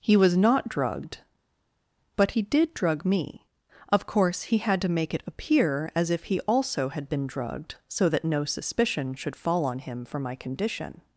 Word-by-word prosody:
He 210 Hz, -2 st, +7 dB
was 185 Hz, -3 st, +6 dB
not 225 Hz, +8 st, +5 dB
drugged; -, -, -4 dB, 1.0 s
but 200 Hz, 0 st, +5 dB
he 225 Hz, -, 0 dB
did 310 Hz, +10 st, +2 dB
drug 160 Hz, -3 st, -1 dB
me. 190 Hz, +1 st, -1 dB, 0.5 s
Of 205 Hz, -, +3 dB
course 180 Hz, -4 st, +2 dB
he 225 Hz, -, +1 dB
had 200 Hz, -4 st, +1 dB
to 190 Hz, -, +1 dB
make 165 Hz, -2 st, -1 dB
it -, -, -2 dB
appear 160 Hz, -, +1 dB
as 170 Hz, +1 st, +1 dB
if 170 Hz, -1 st, -1 dB
he 190 Hz, -2 st, -1 dB
also 225 Hz, -, +1 dB
had 145 Hz, 0 st, -7 dB
been 140 Hz, -3 st, -2 dB
drugged 135 Hz, +4 st, -7 dB
so 180 Hz, -4 st, +2 dB
that 155 Hz, 0 st, 0 dB
no 150 Hz, -2 st, 0 dB
suspicion 150 Hz, -, -1 dB
should 130 Hz, -, -7 dB
fall 170 Hz, -1 st, 0 dB
on 130 Hz, -2 st, -2 dB
him 125 Hz, -2 st, -8 dB
for 135 Hz, +5 st, -7 dB
my 125 Hz, -3 st, -5 dB
condition. 130 Hz, -, -5 dB
170 Hz, 190 wpm, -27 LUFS, 145-205 Hz, 1.0 s, He